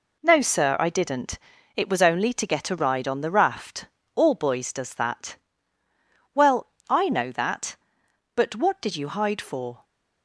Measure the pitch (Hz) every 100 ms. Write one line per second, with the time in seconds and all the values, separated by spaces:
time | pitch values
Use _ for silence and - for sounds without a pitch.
0 | _ _ 311 320 - - 143 139 170 185
1 | 175 131 - - _ _ _ - 196 185
2 | 175 170 220 240 202 151 - 170 143 131
3 | 131 135 151 202 151 110 - - - _
4 | _ - 320 226 147 127 123 - 123 -
5 | 117 - - - _ _ _ _ _ _
6 | _ _ _ 269 285 247 - _ - 277
7 | 381 165 123 120 139 - - - _ _
8 | _ _ _ - 226 214 349 381 214 160
9 | 143 180 208 208 - 135 123 120 _ _
10 | _ _